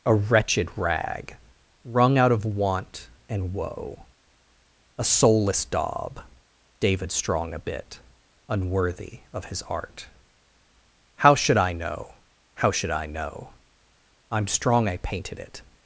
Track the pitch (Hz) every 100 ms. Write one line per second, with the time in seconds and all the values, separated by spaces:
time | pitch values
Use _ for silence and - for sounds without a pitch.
0 | - 107 104 110 110 - 90 - 87 80
1 | - - - - - _ _ _ 127 120
2 | 123 135 127 117 110 101 98 92 - -
3 | - - - 101 92 95 - - - -
4 | - _ _ _ _ _ _ _ _ -
5 | 120 - 120 110 101 - - 80 - -
6 | - - - - _ _ _ _ 104 95
7 | 85 - - 82 82 80 - 80 - -
8 | - _ _ _ - 104 90 95 90 85
9 | - - - 104 - 92 - 82 - -
10 | - - _ _ _ _ _ _ _ _
11 | _ - 147 143 - 110 90 85 82 82
12 | - - _ _ _ - 110 - 85 78
13 | 78 78 76 - - - _ _ _ _
14 | _ _ _ 110 101 - 131 120 107 87
15 | - 95 - - - - - _